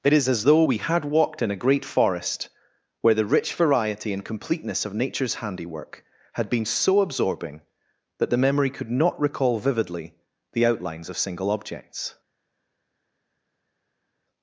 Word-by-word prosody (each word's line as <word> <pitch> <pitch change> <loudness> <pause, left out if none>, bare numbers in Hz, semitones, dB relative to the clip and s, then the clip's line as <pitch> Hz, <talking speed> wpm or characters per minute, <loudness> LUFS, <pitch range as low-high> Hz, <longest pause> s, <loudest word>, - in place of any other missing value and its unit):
It 140 - +5
is 145 -4 +5
as 125 -2 +1
though 155 +3 +7
we 130 -8 +4
had 165 +7 0
walked 155 +1 +1
in 105 - +1
a 100 - -3
great 135 +6 +2
forest - - 0 0.5
where 115 -1 +5
the 110 0 +1
rich - - +1
variety 110 -10 +1
and 100 0 -5
completeness 115 - -3
of 105 - -7
nature's 125 +2 -1
handiwork 85 -7 -8 0.3
had - - -3
been 115 -3 0
so 190 - +4
absorbing 80 - -2 0.6
that - - +1
the 120 - +2
memory 135 +2 +3
could 125 -3 -9
not 155 +8 +2
recall 135 -5 +1
vividly 100 -10 -2 0.4
the 120 0 +3
outlines 85 -8 -2
of 90 - -7
single 95 +1 -2
objects. 105 0 -5
120 Hz, 150 wpm, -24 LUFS, 105-140 Hz, 0.6 s, though